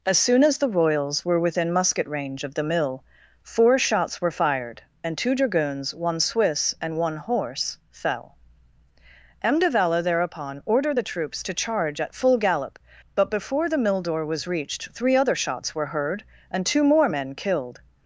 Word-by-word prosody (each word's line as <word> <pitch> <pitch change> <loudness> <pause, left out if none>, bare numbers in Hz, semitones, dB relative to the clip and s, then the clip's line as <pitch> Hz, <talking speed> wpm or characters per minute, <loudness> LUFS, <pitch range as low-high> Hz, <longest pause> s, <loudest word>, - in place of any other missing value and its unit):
As 190 -2 +4
soon 250 +2 +6
as 300 -2 +5
the 280 -1 +1
royals 155 -6 +1
were 175 -1 +2
within 170 0 0
musket 185 -3 +2
range 140 -2 -6
of 140 -1 -8
the 155 - -1
mill, 150 -4 -1 0.4
four 235 +3 +5
shots 225 -4 +1
were 175 -2 -1
fired, 125 -7 -1 0.2
and 165 -1 -4
two 250 +10 0
dragoons, 155 - 0
one 170 0 -3
Swiss, 165 -3 +2
and 160 0 -4
one 165 -2 -1
horse, 235 +10 -3
fell. - - -5 1.1
M. 310 - +3
de 360 0 +4
Valla 170 - +2
thereupon 170 -5 -2
ordered 275 +5 +1
the 245 -5 -1
troops 160 -4 -5
to 190 -3 -3
charge 170 -10 -2
at 155 - -4
full 255 -1 +4
gallop, 215 -4 -1 0.4
but 195 - +3
before 270 - -1
the 310 -6 +1
mill 195 -3 +1
door 160 -3 -3
was 160 +1 -4
reached 165 -5 -5
three 255 +2 +2
other 270 -1 +3
shots - - -3
were 150 -1 -2
heard, 155 +7 -3 0.3
and 185 0 -3
two 295 +9 +3
more 295 -1 +6
men 140 - -4
killed. 135 -7 -4
170 Hz, 180 wpm, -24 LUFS, 150-230 Hz, 1.1 s, soon